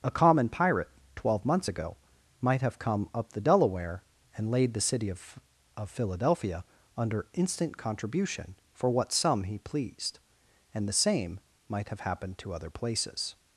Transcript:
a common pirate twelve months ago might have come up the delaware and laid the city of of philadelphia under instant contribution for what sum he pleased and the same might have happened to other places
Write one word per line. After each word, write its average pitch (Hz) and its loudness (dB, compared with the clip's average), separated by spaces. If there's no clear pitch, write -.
a 135 0
common 160 6
pirate 151 2
twelve 110 0
months 170 2
ago 85 -6
might 127 2
have 127 -2
come 104 -2
up - -6
the 107 -6
delaware 95 2
and 110 -2
laid 123 2
the 110 -4
city 110 -2
of - -12
of 107 -8
philadelphia 95 0
under 110 -2
instant 180 -2
contribution 113 -4
for 127 0
what 120 2
sum 120 2
he 104 -6
pleased - -6
and 104 -2
the 101 -2
same 98 0
might 101 -4
have 104 -8
happened 92 -4
to 92 -8
other 82 -8
places - -4